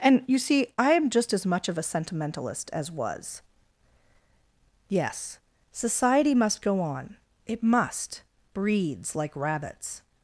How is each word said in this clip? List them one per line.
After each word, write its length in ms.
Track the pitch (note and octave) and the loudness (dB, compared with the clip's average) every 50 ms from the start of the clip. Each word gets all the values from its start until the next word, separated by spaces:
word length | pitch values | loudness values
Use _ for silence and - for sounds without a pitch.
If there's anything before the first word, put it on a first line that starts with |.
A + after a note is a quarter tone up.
| D4 | 8
And, 200 | C4+ C4 B3 - | 6 6 6 6
you 140 | - C4 C4 | 2 0 0
see, 280 | - - D4 C#4 B3 - _ | 2 2 2 2 2 0 _
I 160 | - B3 C#4 D#4+ | 2 4 4 4
am 180 | F4 D#4+ B3 | 4 4 2
just 200 | - A#3 A#3 - | 2 2 2 2
as 140 | - F#3+ - | -2 -2 0
much 240 | F#3+ F3 F3+ - - | 0 0 0 -2 -2
of 80 | E3+ | -4
a 60 | E3 D#3+ | -4 -4
sentimentalist 840 | - - E3 D#3+ - F3+ D#3 D3+ D3 D3+ D3+ B2+ A2+ A2+ - - - - | -2 -2 -4 -4 -2 -4 -2 -2 -4 -4 -4 -6 -6 -6 -8 -10 -6 -6
as 180 | D#3+ C#3+ E3 | -6 -6 -6
was.... 520 | E3 D3+ A#2 G2+ - - - - - - _ _ _ _ _ _ _ _ _ _ _ _ _ _ _ _ _ _ _ _ _ _ _ _ _ _ _ _ _ _ | -6 -6 -4 -4 -6 -8 -10 -12 -14 -14 _ _ _ _ _ _ _ _ _ _ _ _ _ _ _ _ _ _ _ _ _ _ _ _ _ _ _ _ _ _
Yes, 480 | G3 F3+ D3 G#2+ - - - - - _ _ _ _ _ _ _ | 0 0 0 0 -4 -8 -12 -12 -14 _ _ _ _ _ _ _
society 640 | _ - - A#3 - - C4 B3 B3+ - D4+ D4 C#4 | _ -4 -2 -2 0 2 2 4 6 6 4 6 4
must 260 | B3 A3 G#3+ - - | 4 4 2 0 -2
go 200 | - G#3 G3 F#3+ | 0 0 0 0
on; 340 | F3 D#3 C3+ C3 C3 - - _ _ _ _ _ _ | 0 -2 -4 -6 -10 -12 -18 _ _ _ _ _ _
it 160 | - A3+ A3+ | -8 -6 0
must 600 | - A3+ A#3+ A#3+ F#3+ - - - - - - - _ _ _ _ _ _ _ | 2 4 4 4 2 0 -4 -10 -10 -10 -12 -16 _ _ _ _ _ _ _
breeds, 600 | G3 G3 G#3+ G#3 G#3 F#3 D#3 B2+ F2+ - - - | -2 0 2 2 2 0 -2 -4 -6 -10 -6 -4
like 220 | D#3 D3+ D3 - | -4 -4 -4 -4
rabbits. 680 | C#3+ C#3 D3+ D#3 D3+ D3+ - - _ - - - - _ _ _ _ | -4 -2 -2 -2 -2 -4 -8 -12 _ -14 -14 -14 -14 _ _ _ _